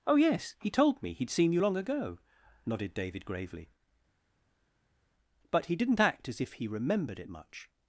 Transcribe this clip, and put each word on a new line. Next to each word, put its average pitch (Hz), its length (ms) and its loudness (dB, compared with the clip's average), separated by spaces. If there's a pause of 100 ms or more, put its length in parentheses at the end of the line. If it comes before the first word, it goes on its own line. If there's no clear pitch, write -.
"Oh, 294 80 6
yes, - 440 2
he - 120 -4
told 285 320 4
me 87 100 -4
he'd 120 160 -4
seen 170 240 4
you 175 80 2
long 190 180 2
ago," 190 440 -4 (440)
nodded 107 300 -4
David 92 320 -6
gravely; 90 460 -8 (1800)
"but - 160 2
he 170 100 0
didn't 233 260 2
act - 260 0
as 127 140 -6
if - 120 -4
he 113 140 -6
remembered 123 500 -2
it 87 120 -12
much." - 420 -16 (200)